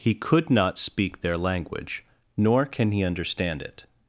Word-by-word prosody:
He 115 -2 +2
could 160 +6 +2
not 105 -8 +3
speak 100 -3 -1
their 85 -1 -1
language, 90 -1 -4 0.3
nor 115 +6 +4
can 115 -6 -1
he 100 -1 +1
understand 90 -3 -2
it. - - -14
95 Hz, 160 wpm, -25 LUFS, 90-115 Hz, 0.3 s, nor